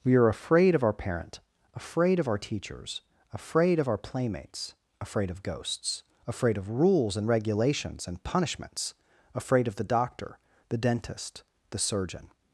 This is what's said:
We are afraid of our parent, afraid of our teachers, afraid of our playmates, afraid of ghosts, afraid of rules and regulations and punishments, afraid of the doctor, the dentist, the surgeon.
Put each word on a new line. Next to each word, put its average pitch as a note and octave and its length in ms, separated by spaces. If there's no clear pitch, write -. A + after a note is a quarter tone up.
We B2+ 120
are B2 120
afraid E3+ 460
of C#3+ 100
our G#2+ 100
parent, F2 480
afraid F3 440
of D3+ 80
our G#2+ 120
teachers, - 600
afraid E3+ 460
of C#3+ 100
our G#2+ 120
playmates, - 760
afraid G2 300
of F#2 140
ghosts, - 580
afraid A#2 320
of G2 120
rules B2 480
and G#2+ 100
regulations A2 800
and F2 160
punishments, - 680
afraid B2 320
of G#2 80
the A#2 80
doctor, - 560
the A#2 80
dentist, - 680
the G#2+ 60
surgeon. - 520